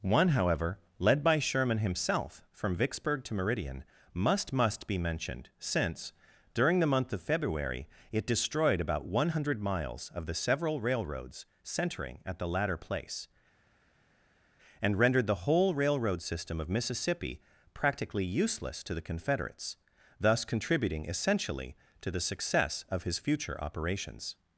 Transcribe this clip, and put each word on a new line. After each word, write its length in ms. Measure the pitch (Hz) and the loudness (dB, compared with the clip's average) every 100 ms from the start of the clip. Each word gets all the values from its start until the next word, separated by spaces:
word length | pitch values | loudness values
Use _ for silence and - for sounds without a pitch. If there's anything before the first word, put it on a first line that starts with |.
One, 280 | 95 117 185 | 4 4 6
however, 500 | 131 90 80 85 98 _ _ | 6 4 2 0 -4 _ _
led 260 | 95 139 | 4 4
by 140 | 151 156 | 4 2
Sherman 400 | - 135 127 110 | 2 2 2 2
himself 680 | 104 90 - 180 69 - _ | 0 0 0 0 -2 -10 _
from 240 | - 101 | -4 -2
Vicksburg 480 | 87 127 - 151 147 | 0 0 0 -2 -4
to 100 | - | -2
Meridian, 480 | 104 92 120 71 65 - _ - | -2 0 -2 -4 -8 -12 _ -8
must 360 | 90 107 196 - | 0 2 2 0
must 360 | 131 113 - - | 2 2 0 -2
be 100 | 95 | 0
mentioned, 520 | 85 82 - 64 - _ | 0 -2 -4 -8 -12 _
since, 520 | - 175 95 - - _ - _ _ | -2 0 0 -2 -10 _ -20 _ _
during 240 | - 139 180 | 2 4 4
the 80 | 156 | 4
month 260 | 131 123 | 2 2
of 80 | 98 | -4
February, 680 | - 160 135 78 69 62 - - - | 0 0 0 0 -2 -4 -8 -18 -4
it 140 | 107 | -2
destroyed 560 | - 117 - 151 156 92 | 2 0 0 2 2 2
about 240 | 80 76 | 2 -2
one 240 | 78 101 165 | 0 0 2
hundred 340 | 156 147 117 | 0 -2 -2
miles 520 | 101 92 67 58 - | -2 -2 -2 -6 -8
of 120 | - 80 | -8 -6
the 80 | |
several 460 | 82 - 139 165 151 | -4 0 0 0 -2
railroads 640 | 110 127 80 67 64 - - _ | 0 -2 -2 -6 -8 -14 -20 _
centering 560 | - - 170 - 67 - | -8 -4 -4 -4 -8 -8
at 140 | - 90 | -8 -4
the 80 | 87 | -2
latter 300 | 90 101 85 | 0 0 -4
place, 500 | - 92 - - - _ _ _ _ _ _ _ _ _ _ _ _ _ - - | -4 -6 -6 -12 -12 _ _ _ _ _ _ _ _ _ _ _ _ _ -20 -2
and 160 | 101 98 | 0 4
rendered 280 | 123 131 107 | 4 4 2
the 220 | 95 92 | 0 2
whole 240 | 165 190 | 4 4
railroad 480 | 143 143 143 113 90 | 2 2 2 0 -2
system 400 | - 82 - 80 | -2 -6 -4 -4
of 80 | 80 | 0
Mississippi 720 | 104 - 123 - 170 67 64 _ _ _ | -2 -2 -2 -2 -2 -4 -8 _ _ _
practically 520 | - 143 - 113 107 | 0 0 0 -4 -2
useless 580 | 92 104 226 - 64 - | 0 0 0 -2 -6 -8
to 100 | - | -6
the 80 | 82 | -6
Confederates, 760 | - 82 - 139 64 - - - _ _ - _ | -4 -4 -2 -2 -4 -8 -12 -12 _ _ -20 _
thus 240 | 107 113 | 4 4
contributing 600 | - 113 - 165 95 78 78 | 2 -2 2 2 2 0 -4
essentially 680 | 87 - 202 - 67 65 - _ _ | -2 0 0 0 -6 -8 -14 _ _
to 80 | - | -4
the 100 | 87 | -2
success 640 | - 98 - 170 76 - - | -4 -6 0 2 2 -4 -4
of 140 | 92 | -4
his 120 | 90 85 | -2 -2
future 420 | - 147 - - | 0 -2 -2 -6
operations. 720 | 73 - 80 98 - 55 - - _ | -6 -2 -2 -2 -6 -10 -12 -12 _